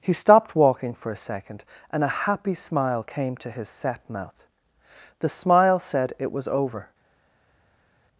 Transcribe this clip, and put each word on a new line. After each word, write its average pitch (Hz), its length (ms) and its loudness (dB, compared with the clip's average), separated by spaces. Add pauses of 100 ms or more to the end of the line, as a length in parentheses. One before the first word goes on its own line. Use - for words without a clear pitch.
He 185 100 0
stopped 214 420 6
walking 131 400 2
for - 160 -10
a 104 60 -8
second 101 460 -10 (280)
and 151 120 0
a 135 220 -4
happy 202 300 -2
smile 131 480 -2
came 127 340 -6
to 123 160 -14
his 113 160 -10
set - 420 -8
mouth. 98 380 -12 (720)
The 160 80 -4
smile 185 500 4
said 131 400 -4
it - 140 -6
was 135 160 -8
over. 123 420 -4 (1300)